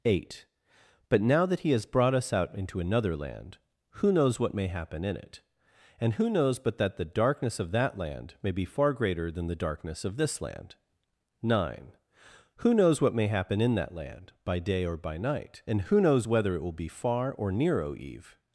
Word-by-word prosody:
Eight - - 0 0.6
But - - +5
now 145 - +5
that 180 -1 -1
He 165 -5 +1
has 115 -6 +2
brought 130 +3 +3
us 130 0 -1
out 90 -3 0
into 95 -1 -6
another 95 0 0
land, 70 -3 -11 0.4
who 205 - +3
knows 135 - +3
what 120 -3 -1
may 100 -2 -1
happen 85 -1 -7
in 100 -2 -2
it? - - -16 0.6
And 115 0 +1
who 225 +1 +1
knows 140 - +2
but 115 -3 -3
that 100 -3 0
the 90 - -3
darkness 115 - 0
of 95 -6 -4
that - - +1
land 65 -5 -8
may 100 - -1
be 95 0 -3
far 145 +10 +2
greater 90 -9 -1
than 85 +1 -6
the 85 - -4
darkness 80 0 -6
of 100 +1 -5
this 155 -2 -1
land? - - -11 0.7
Nine - - -1 0.6
Who 235 -1 +4
knows 170 - +6
what - - +4
may 110 -2 +2
happen 100 0 -1
in 120 +1 +4
that - - -3
land - - -13
by 90 -1 -2
day 90 0 -1
or 85 -1 -4
by 80 0 -8
night? - - -5
And 110 -3 -1
who 205 - +4
knows 135 - +5
whether 110 -5 +2
it 85 - -4
will 90 - -5
be 80 0 -8
far 125 +8 -2
or 105 -6 -4
near, 150 - +2
O 75 -1 -5
Eve? 70 +1 -15
105 Hz, 210 wpm, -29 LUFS, 90-130 Hz, 0.7 s, knows